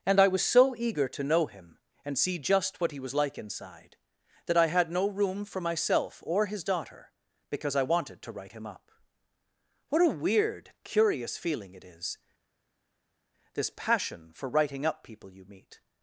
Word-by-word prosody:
And 195 +1 +4
I 195 - +10
was 190 -1 +1
so 255 +4 +7
eager 230 - -1
to 140 - -6
know 160 +4 +3
him 90 - -19 0.3
and 145 -1 -5
see 180 +5 +2
just 190 +5 +1
what 170 - +1
he 145 - -9
was 130 -1 -7
like 145 -1 0
inside, 105 - -10 0.5
that 170 - +2
I 165 -1 +7
had 175 +1 +2
no 180 +3 +1
room 200 0 -2
for 190 -2 -6
myself 170 -1 0
or 205 +6 +1
his 205 -3 -6
daughter 180 -4 -4 0.4
because 145 -1 -3
I 135 - +3
wanted 170 +5 -1
to - - -9
write - - -12
him - - -12
up. - - -13 1.0
What 315 +4 +3
a 350 - +7
weird, 435 0 0
curious 430 -3 +1
feeling 110 - -5
it 95 - -17
is, 85 -2 -7 1.4
this - - -2
passion 80 -1 -1
for 130 +10 -7
writing 145 0 0
up 160 - -1
people 110 -4 -16
you 95 0 -19
meet. 100 -1 -21
170 Hz, 180 wpm, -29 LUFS, 135-195 Hz, 1.4 s, I